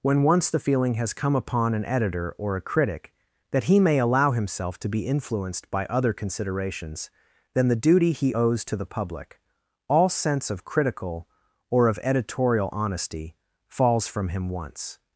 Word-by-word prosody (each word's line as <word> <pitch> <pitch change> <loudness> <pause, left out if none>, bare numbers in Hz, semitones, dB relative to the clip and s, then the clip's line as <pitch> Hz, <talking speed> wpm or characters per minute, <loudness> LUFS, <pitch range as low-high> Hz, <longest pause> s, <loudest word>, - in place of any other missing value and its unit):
When 140 +1 +3
once 170 +3 +5
the 160 - 0
feeling 130 -4 +1
has 115 -1 -2
come 140 -1 0
upon 115 -3 0
an 105 -1 -2
editor 95 -8 -2
or 105 -2 -3
a 95 - -5
critic - - -1 0.4
that 135 - 0
he 195 +3 +6
may 160 -7 +5
allow 130 +3 +4
himself 95 -6 -4
to - - -4
be 110 +1 -3
influenced 110 -9 -3
by 95 0 -2
other 125 -2 +1
considerations 95 -5 -5 0.4
than 130 -1 +3
the 120 - +3
duty 170 +7 +5
he 135 -2 0
owes 115 -1 +1
to - - -4
the - - -6
public, - - -8 0.5
all 165 +6 +6
sense 145 -9 -1
of 95 -2 -7
critical 95 - -2 0.4
or 120 -1 +5
of 110 -5 +1
editorial 125 -4 +1
honesty 90 -6 -5 0.3
falls 120 -4 +2
from 100 -3 -4
him 90 +1 -4
once. 90 -5 -8
115 Hz, 170 wpm, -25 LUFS, 95-135 Hz, 0.5 s, he